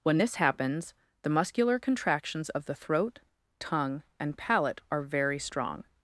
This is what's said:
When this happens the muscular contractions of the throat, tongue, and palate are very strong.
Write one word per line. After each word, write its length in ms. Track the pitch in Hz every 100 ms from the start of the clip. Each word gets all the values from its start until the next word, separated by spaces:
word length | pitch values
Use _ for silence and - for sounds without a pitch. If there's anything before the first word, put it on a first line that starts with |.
When 160 | 160 156
this 200 | 226
happens 580 | - 151 - 131 151 - _ _ _
the 60 | 151
muscular 480 | 151 180 - 240 247
contractions 720 | - 254 - 147 - 156 156
of 160 | 151 147
the 80 |
throat, 480 | 143 - 156 220 - _ _ _ _
tongue, 440 | - 160 139 139 - _
and 180 | 147 147
palate 440 | - 226 139 - _
are 100 | 151
very 380 | 143 143 139 143
strong. 460 | - 139 107 73 - _